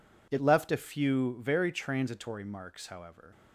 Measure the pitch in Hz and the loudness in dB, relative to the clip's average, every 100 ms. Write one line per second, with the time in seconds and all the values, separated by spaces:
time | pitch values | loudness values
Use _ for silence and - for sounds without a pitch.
0 | _ - - 139 143 160 - - - 147 | _ -20 -4 2 6 6 4 -4 -2 0
1 | 139 135 127 120 120 156 180 165 - 135 | 2 4 2 -2 0 2 0 -2 -2 0
2 | 127 113 - 107 101 98 90 - - 92 | -2 -4 -8 -8 -8 -8 -12 -14 -14 -12
3 | 85 - 90 104 - | -14 -18 -20 -20 -20